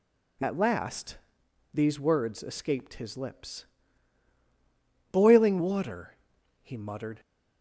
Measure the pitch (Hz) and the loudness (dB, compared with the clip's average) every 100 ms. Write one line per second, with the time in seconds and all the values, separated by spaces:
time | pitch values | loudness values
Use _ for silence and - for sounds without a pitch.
0 | _ _ _ _ 131 131 220 190 95 - | _ _ _ _ -2 0 0 0 -4 -8
1 | - - _ _ _ _ _ 147 147 143 | -14 -20 _ _ _ _ _ 0 0 0
2 | 143 160 113 107 110 - - 135 127 - | 0 0 -2 -8 -12 -10 -6 -6 -6 -14
3 | 113 127 131 - - - - _ _ _ | -12 -10 -12 -12 -18 -18 -20 _ _ _
4 | _ _ _ _ _ _ _ _ _ _ | _ _ _ _ _ _ _ _ _ _
5 | _ 185 214 233 220 190 175 196 156 87 | _ 4 8 8 6 0 -2 -2 -6 -10
6 | - _ _ _ _ _ _ 120 104 104 | -16 _ _ _ _ _ _ -12 -10 -10
7 | 110 110 _ _ _ _ | -10 -12 _ _ _ _